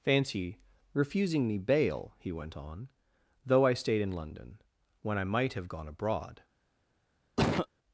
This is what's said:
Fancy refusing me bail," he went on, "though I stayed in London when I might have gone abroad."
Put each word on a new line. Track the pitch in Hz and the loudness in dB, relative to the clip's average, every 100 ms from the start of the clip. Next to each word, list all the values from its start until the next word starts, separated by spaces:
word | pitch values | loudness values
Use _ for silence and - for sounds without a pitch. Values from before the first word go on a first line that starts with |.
Fancy | - 139 135 101 87 104 - _ _ | 4 2 2 -4 -4 -8 -20 _ _
refusing | 143 143 196 196 160 117 | -2 0 0 2 2 0
me | 104 | 0
bail," | 101 147 117 64 50 _ | 2 2 2 -2 -8 _
he | - | -8
went | 82 78 80 | -6 -8 -10
on, | 73 82 127 _ _ _ _ _ | -10 -10 -14 _ _ _ _ _
"though | 127 131 135 | 2 6 6
I | |
stayed | 123 - 107 | 2 2 2
in | 101 | 2
London | 87 78 - 60 110 _ _ _ _ | -4 -8 -12 -16 -20 _ _ _ _
when | 107 101 | -4 -2
I | 95 | 0
might | 110 131 | 0 0
have | 101 90 | -4 -8
gone | 87 76 | -10 -10
abroad." | 73 107 95 - - _ _ _ _ _ _ _ _ _ - - - - _ _ | -4 -2 -2 -4 -16 _ _ _ _ _ _ _ _ _ 0 2 2 -4 _ _